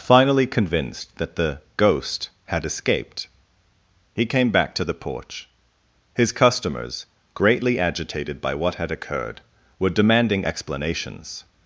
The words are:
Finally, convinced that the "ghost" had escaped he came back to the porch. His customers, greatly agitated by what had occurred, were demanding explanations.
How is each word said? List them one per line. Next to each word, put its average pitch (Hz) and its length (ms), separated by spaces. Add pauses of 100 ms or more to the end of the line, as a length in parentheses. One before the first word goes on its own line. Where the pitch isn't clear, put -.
Finally, 135 460
convinced 80 680
that - 180
the 76 240 (180)
"ghost" 92 520 (160)
had 85 200
escaped - 640 (840)
he 113 120
came 127 240
back 90 260
to 92 100
the 80 100
porch. - 540 (680)
His 117 180
customers, 69 760 (280)
greatly 120 440
agitated 76 640
by 69 120
what 85 220
had 85 140
occurred, 67 520 (360)
were 95 120
demanding 107 560
explanations. 76 1000 (220)